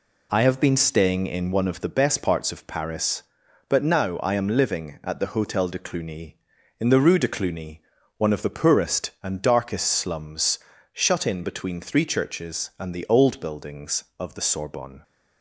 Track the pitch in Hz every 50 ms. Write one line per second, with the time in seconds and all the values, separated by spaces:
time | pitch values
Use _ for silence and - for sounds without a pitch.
0 | _ _ _ _ _ _ 104 107 120 131 131 135 - 139 135 131 - - - 107
1 | 95 92 92 92 95 - - 90 90 90 92 98 95 95 90 - - 90 - 131
2 | 135 143 - - - 110 - - - - 85 - _ - - 82 80 80 80 80
3 | - - - - _ _ _ _ _ _ _ _ _ _ 139 135 131 156 175 156
4 | 120 95 87 - - 87 101 101 98 98 110 131 135 107 95 80 80 76 76 -
5 | - 90 92 - 98 92 - 110 107 - - 101 92 90 87 90 _ - - 85
6 | 82 82 78 80 82 73 _ _ _ _ _ _ _ _ _ _ 113 120 131 135
7 | 135 165 185 175 131 113 - - 101 90 82 82 80 78 78 - _ _ _ _
8 | _ _ _ _ 107 107 104 95 - 101 - - - 165 151 104 87 - - -
9 | - - _ _ - 95 95 92 - 131 120 120 113 - 110 90 - - - -
10 | - 92 85 78 78 76 78 78 - - - - _ _ _ _ _ _ _ -
11 | - - 185 - - 120 98 90 85 - - - - 92 87 87 - - - 147
12 | 165 - - 101 85 - - - 85 85 82 - - - _ _ 95 92 87 90
13 | - - 113 127 139 131 - - - 80 76 76 73 73 71 73 73 - - -
14 | - _ _ - 90 87 - 92 - - - 78 76 73 71 69 65 67 67 71
15 | _ _ _ _ _ _ _ _